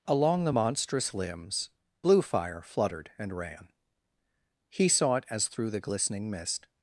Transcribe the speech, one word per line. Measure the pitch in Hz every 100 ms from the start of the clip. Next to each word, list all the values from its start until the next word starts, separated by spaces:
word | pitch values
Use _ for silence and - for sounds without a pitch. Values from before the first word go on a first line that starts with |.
| -
Along | 143 151 180
the | 170
monstrous | 123 113 139 - 135 -
limbs | 101 90 87 87 - - _ _ _
blue | 170 196
fire | - 98 87 85
fluttered | - - 95 82 76 -
and | 101
ran. | 90 85 76 - _ _ _ _ _ _ _ _ _ _
He | - 185
saw | - 143
it | 127 -
as | 110 -
through | - 113
the | 104
glistening | 98 98 - 101 107
mist. | 92 85 - - _